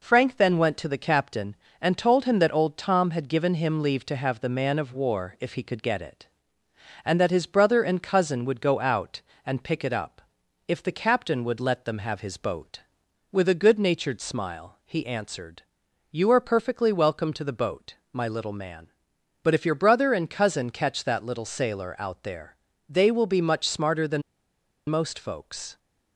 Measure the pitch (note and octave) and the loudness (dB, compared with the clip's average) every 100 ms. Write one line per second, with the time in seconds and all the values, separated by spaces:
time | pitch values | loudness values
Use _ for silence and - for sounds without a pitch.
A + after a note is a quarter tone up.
0 | - A#3+ C4 - F#3+ E3+ D#3+ - D#3 C#3 | 6 4 4 4 4 6 2 2 -6 -4
1 | - D3+ - A2 G2+ - _ _ F3 F3+ | 2 2 2 -8 -8 -12 _ _ -2 2
2 | A#3+ C4 B3+ A3 D#3+ D3 D#3 - - F#3 | 4 4 4 4 4 4 0 -2 0 2
3 | F3+ E3 C3+ D#3+ F3 E3+ D#3+ D#3 D3 C3+ | 2 -2 -2 0 0 0 0 0 0 -2
4 | - C3+ C3+ A2+ B2+ B2+ C3+ D3 C3+ C3 | -4 -2 -2 -2 -4 -2 0 -2 -4 -4
5 | C3+ G2+ F#2 - - - - A2+ A#2+ G2 | -2 -2 -4 -8 -8 -8 -8 -6 -4 -4
6 | D2+ _ - _ _ _ _ _ - - | -8 _ -20 _ _ _ _ _ -20 -10
7 | - E3+ F3+ F3+ D#3 G3 G#3 A#3+ F3+ F#3 | -2 2 4 2 2 4 4 4 2 -2
8 | - F#3+ D#3 B2+ B2 B2+ C#3+ C3 C3 A2+ | 2 0 2 -2 -2 -2 0 2 2 0
9 | F2+ - _ _ - C3+ - D#3+ C3+ A#2 | -2 -14 _ _ -6 -6 -4 -4 -2 -2
10 | D#2+ _ _ _ _ _ - E3+ - - | -4 _ _ _ _ _ -6 -4 -4 -2
11 | A3 B3 - C3 A#2+ A2+ B2+ B2 - G#2+ | 0 0 0 -2 -2 -2 -2 -2 -4 -6
12 | A2 G#2 G#2 - A2 E2+ - - _ _ | -6 -6 -8 -6 -6 -6 -12 -20 _ _
13 | _ _ _ F#3+ F3+ E3+ G3+ G#3+ G3 E3+ | _ _ _ 0 0 4 4 4 2 0
14 | D3+ A2+ - A#2+ F#2 E2 E2+ _ _ D#3+ | -4 -6 -6 -6 -6 -8 -14 _ _ -6
15 | B2 A#2+ G#2 - E2 E2+ _ _ _ _ | -4 -8 -8 -14 -14 -18 _ _ _ _
16 | _ D3+ G3+ B3 B3 A3+ - A#3+ A3+ F#3+ | _ 0 4 4 4 0 0 0 0 4
17 | D3+ - D#3+ - C#3+ A#2 A2+ D#2 - - | 2 2 -4 -4 -8 -2 -4 -4 -16 -20
18 | _ B2 A#2 A2 G#2 G#2 F#2 E2 E2 _ | _ -6 -4 -4 -6 -8 -12 -14 -20 _
19 | _ _ _ _ E3 D#3 E3+ D3 G3+ A#3 | _ _ _ _ 2 2 0 2 4 4
20 | C#4 G#3+ E3 - G3+ D#3+ B2 - D3 - | 4 0 -2 0 0 2 -6 -2 -4 -2
21 | - A2+ A2+ A#2 A2 - B2 G2+ F2+ - | -2 -4 -4 -8 -8 -4 -4 -2 -8 -6
22 | G2 F2+ G#2 E2+ D2 _ _ _ _ D3 | -8 -8 -10 -10 -14 _ _ _ _ 2
23 | G3+ A#3 G#3+ F#3+ E3 D#3 - - D#3 D#3+ | 4 4 0 0 2 0 -2 -2 -2 0
24 | D#3 D3 - _ _ _ _ _ - D#3 | -2 -2 -6 _ _ _ _ _ -4 -2
25 | D#3+ - - D#2+ - - - - _ _ | -2 -6 -10 -10 -12 -14 -14 -18 _ _
26 | _ | _